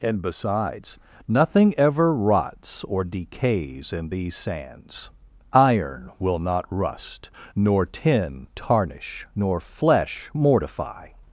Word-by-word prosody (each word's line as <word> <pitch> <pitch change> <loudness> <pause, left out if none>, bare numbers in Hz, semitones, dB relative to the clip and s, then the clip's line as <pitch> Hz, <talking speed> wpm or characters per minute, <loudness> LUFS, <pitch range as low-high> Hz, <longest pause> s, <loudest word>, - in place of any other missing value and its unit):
And 110 -3 -1
besides, - - -4 0.3
nothing 165 - +5
ever 150 +4 +4
rots 105 -8 -1
or 95 -1 -2
decays 85 - -4
in 80 -2 -6
these 90 +1 -6
sands. - - -10 0.4
Iron 110 - +4
will 90 -2 0
not 90 +1 -2
rust, 95 +1 -6 0.3
nor 100 -2 +3
tin 90 - -1
tarnish, - - -2
nor 95 -4 -1
flesh - - 0
mortify. 145 -6 0
100 Hz, 105 wpm, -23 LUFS, 90-130 Hz, 0.4 s, nothing